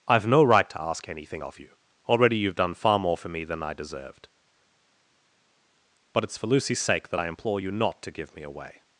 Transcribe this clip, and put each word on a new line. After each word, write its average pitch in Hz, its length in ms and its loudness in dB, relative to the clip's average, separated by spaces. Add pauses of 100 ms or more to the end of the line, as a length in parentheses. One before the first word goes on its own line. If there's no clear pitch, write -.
'I 127 60 4
have 107 140 2
no 143 160 6
right 110 260 6
to 82 120 -10
ask 80 280 -6
anything 78 340 -10
of 69 180 -12
you. 71 120 -20 (360)
Already 117 300 4
you've 101 180 -2
done 87 200 0
far 104 240 4
more 87 180 0
for - 120 -12
me 82 160 -8
than 80 180 -6
I 76 100 -6
deserved. 73 560 -12 (1800)
But 110 120 0
it's - 120 -14
for 107 100 -6
Lucy's 127 340 0
sake - 280 0
that 87 120 -4
I 85 100 -4
implore 101 320 -4
you 95 140 -4
not 104 320 -2
to - 80 -12
give 76 240 -12
me 78 80 -14
away.' 71 380 -14 (180)